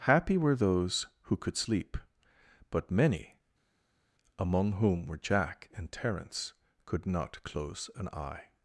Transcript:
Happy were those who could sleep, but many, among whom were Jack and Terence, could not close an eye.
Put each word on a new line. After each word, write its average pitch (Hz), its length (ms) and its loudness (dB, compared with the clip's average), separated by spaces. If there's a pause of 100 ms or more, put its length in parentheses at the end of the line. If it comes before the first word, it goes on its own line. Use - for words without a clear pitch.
Happy 170 300 4
were 151 200 4
those 92 500 2 (200)
who - 120 2
could - 180 -6
sleep, - 400 -2 (760)
but 85 180 -2
many, 110 480 2 (1000)
among 95 360 2
whom 92 340 2
were 78 100 -8
Jack - 560 -2
and 82 180 -10
Terence, - 640 -6 (320)
could - 220 -4
not 87 360 -2
close - 520 -8
an - 140 -8
eye. - 420 -10 (140)